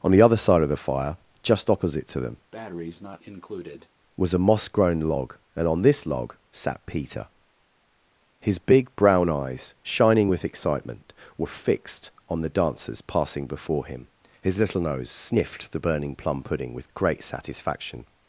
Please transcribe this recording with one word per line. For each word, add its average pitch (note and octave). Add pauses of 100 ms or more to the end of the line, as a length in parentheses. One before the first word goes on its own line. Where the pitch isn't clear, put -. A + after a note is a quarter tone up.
On F2
the F#2+
other A2+
side F2
of D2
the C#2+
fire, C#2 (260)
just -
opposite D#2+
to -
them, A#1 (1800)
was F2+
a F2+
moss G#2+
grown F2
log, D2 (200)
and E2
on E2
this C#3
log B1+ (160)
sat -
Peter. C2 (1120)
His F#2+
big C3
brown F#2
eyes, C2+ (100)
shining A2
with F2+
excitement, B1+ (240)
were D#2+
fixed - (180)
on E2+
the D#2+
dancers D#2
passing C#2+
before C#2+
him, B1 (320)
his F#2+
little F#2+
nose C#2
sniffed -
the D#2
burning D2
plum C#2
pudding C2
with B1+
great F2+
satisfaction. - (240)